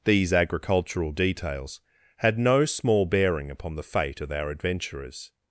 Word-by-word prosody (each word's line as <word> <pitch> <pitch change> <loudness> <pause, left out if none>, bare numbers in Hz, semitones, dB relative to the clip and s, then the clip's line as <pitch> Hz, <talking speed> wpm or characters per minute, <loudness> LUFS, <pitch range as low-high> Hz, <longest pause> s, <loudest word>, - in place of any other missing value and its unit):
These 95 -4 +4
agricultural 90 -1 +1
details 85 -5 -3 0.4
had 115 -1 +3
no 125 +4 +5
small 110 -9 +2
bearing 85 -6 +1
upon 80 +2 -10
the 75 - -8
fate - - -3
of 75 0 -8
our 75 0 -3
adventurers. 80 -2 -6
90 Hz, 140 wpm, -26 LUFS, 75-100 Hz, 0.4 s, no